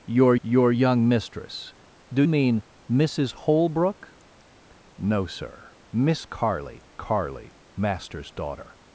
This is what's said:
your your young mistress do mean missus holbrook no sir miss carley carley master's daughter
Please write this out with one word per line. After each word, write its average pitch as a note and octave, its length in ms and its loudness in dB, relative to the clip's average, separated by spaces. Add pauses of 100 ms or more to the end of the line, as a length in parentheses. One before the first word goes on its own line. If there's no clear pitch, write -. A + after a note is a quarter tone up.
your B2 360 6
your A#2+ 280 4
young B2 380 4
mistress - 640 -4 (400)
do C3+ 140 2
mean C3 360 2 (280)
missus C#3 420 0
holbrook E3 840 -2 (800)
no G2 260 0
sir - 540 -14 (140)
miss D3 340 0
carley D#2+ 680 -6
carley E2 600 -6 (220)
master's F#2+ 560 -6
daughter D2 420 -10 (200)